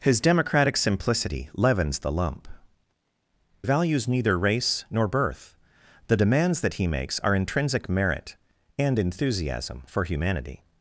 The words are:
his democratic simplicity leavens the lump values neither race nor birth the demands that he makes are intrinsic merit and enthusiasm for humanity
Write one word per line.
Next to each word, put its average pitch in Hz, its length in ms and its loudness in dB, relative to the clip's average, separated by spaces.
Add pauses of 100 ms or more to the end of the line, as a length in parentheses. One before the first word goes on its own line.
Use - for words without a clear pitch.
his 123 180 2
democratic 156 580 2
simplicity 98 760 -2
leavens 95 440 2
the 73 120 -4
lump 82 360 -4 (1120)
values 143 480 0
neither 110 300 2
race 104 500 0
nor 110 180 0
birth 127 480 -4 (520)
the 117 100 4
demands 139 440 4
that 107 200 0
he 92 60 2
makes 69 320 -2
are 98 160 2
intrinsic 120 520 -2
merit 92 500 -2 (420)
and 139 180 2
enthusiasm 87 880 -2
for 95 200 -2
humanity 80 580 -4 (180)